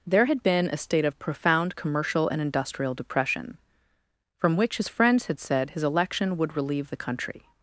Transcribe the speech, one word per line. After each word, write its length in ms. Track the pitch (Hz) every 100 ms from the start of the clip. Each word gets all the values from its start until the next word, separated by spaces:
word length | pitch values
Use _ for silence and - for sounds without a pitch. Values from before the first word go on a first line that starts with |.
There 200 | - 190
had 200 | 247 285
been 260 | 190 180 175
a 80 | 156
state 280 | - 160
of 140 | 151 -
profound 560 | - 147 175 160 175
commercial 540 | - 156 147 151 165 156
and 120 | 156
industrial 540 | 147 139 135 - 135
depression 640 | 131 - 139 131 - - - _ _ _ _ _ _ _ _
from 160 | 170
which 220 | 165 165 -
his 100 | 202
friends 400 | - 233 247 -
had 120 | 160
said 320 | - 135 135
his 120 | 156
election 540 | 151 160 185 - 190 175
would 180 | 156
relieve 340 | 151 139 143 139
the 80 | -
country. 460 | - 123 - - _ _